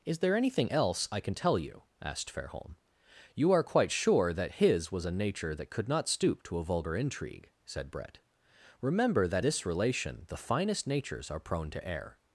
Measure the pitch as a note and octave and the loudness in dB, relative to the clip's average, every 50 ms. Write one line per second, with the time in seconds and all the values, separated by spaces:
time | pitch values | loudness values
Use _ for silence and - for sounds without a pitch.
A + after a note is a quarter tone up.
0 | _ - E3 D#3+ - F#3 G3 A3+ B3+ C4 - - B2+ - - D#3 B2+ F#2 F2 - | _ -6 -2 0 2 2 4 4 2 2 2 2 2 2 2 2 2 2 2 -2
1 | - - G#2 G2+ - - F#2+ - - F3 C#3 F2+ D#2+ - - - _ _ _ _ | -4 -2 -4 -2 -2 -2 -4 2 2 2 2 2 0 -4 -10 -16 _ _ _ _
2 | - D2+ - - - - - - - - - - - - E2 _ _ _ _ _ | -8 -8 -6 -6 -8 -8 -8 -8 -8 -8 -10 -12 -12 -12 -18 _ _ _ _ _
3 | _ _ - - - - _ - C#3 F3+ F#3+ E3 D3+ - - D#3+ G#2+ - - - | _ _ -20 -20 -20 -14 _ 0 4 4 4 4 2 4 4 4 4 4 0 0
4 | - A3 G3+ B2 F2+ F2 E2+ E2+ F2+ - - - G3+ F#3+ A2+ E2+ E2+ - G2 F2+ | 4 6 6 6 6 4 2 0 -2 -4 2 4 4 6 6 4 0 -2 -4 -2
5 | E2 F2 F2 F#2 G#2 G2+ F#2+ - - D#2+ D#2 D2+ D2+ _ - - G2+ A#2+ D3 D#3+ | -2 -2 -2 0 -2 -2 -2 -2 -4 -6 -4 -6 -8 _ -6 -6 -2 -2 -2 -2
6 | - - - - - F3+ - - _ - F2+ E2+ E2 E2+ F2+ E2+ D2+ E2 D#2+ G2 | 0 -2 0 2 2 2 2 0 _ -6 -4 -4 -2 0 -2 0 0 -2 -2 0
7 | C#3 D3 - - - - - - G1+ _ _ _ _ - - - C#2 C2+ - C#2+ | -2 -2 -4 -6 -8 -10 -10 -14 -18 _ _ _ _ -10 -8 -8 -8 -8 -8 -10
8 | - - - - _ _ _ _ _ _ _ - - - - _ - C3 E3+ G#3 | -10 -10 -16 -20 _ _ _ _ _ _ _ -20 -20 -20 -14 _ -2 0 2 2
9 | B3 B3 F#3 A2 F#2 E2+ F2+ F#2 G2+ C#3+ D#3 - - F#2 E2 - - B2+ B2+ - | 2 4 4 4 4 4 2 2 2 2 0 0 -2 -2 0 0 0 0 0 -2
10 | - D2 B1 A1+ E2 - - - - - A#2 C#3+ F#3+ G#3+ G3+ - - C3 C#3 C#3+ | -4 -6 -8 -10 -10 -10 -10 -10 -4 -2 -2 0 0 -2 -2 -2 -2 -2 -2 -2
11 | - - - A1+ - - D2 - _ - F#2 E2 D#2+ D2+ - D#2 - F2+ F2 D2 | -4 -4 -10 -10 -8 -8 -8 -8 _ -4 -4 -4 -4 -6 -8 -8 -6 -6 -6 -6
12 | - - - _ _ _ | -8 -10 -16 _ _ _